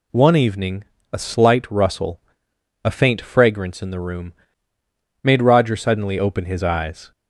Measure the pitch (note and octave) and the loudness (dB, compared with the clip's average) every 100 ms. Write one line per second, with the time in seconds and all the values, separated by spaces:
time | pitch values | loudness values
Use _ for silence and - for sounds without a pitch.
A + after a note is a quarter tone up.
0 | _ A#2+ C#3+ E3 A#2+ G2 F#2+ F#2+ - _ | _ 2 4 4 0 -2 -8 -8 -14 _
1 | _ G2+ - - A2+ B2 - G2+ F#2+ - | _ -10 -6 2 4 4 -2 -2 -2 -2
2 | F2 E2+ _ _ _ _ _ _ A2 - | -8 -10 _ _ _ _ _ _ -8 0
3 | C3 A2 - - A#2+ G#2 F#2 - F#2+ F2+ | 0 0 0 4 4 2 -8 -8 -10 -8
4 | F2+ F2 F2 _ _ _ _ _ _ _ | -8 -8 -12 _ _ _ _ _ _ _
5 | _ _ C3+ C3+ B2 A#2+ A2+ A2 - G#2+ | _ _ 0 2 6 4 2 -4 -2 -2
6 | G2+ F#2+ G2+ - F2 F#2 F2+ E2+ D#2+ D#2+ | -2 -2 -2 -4 -6 -4 -2 -2 -6 -12
7 | - _ | -20 _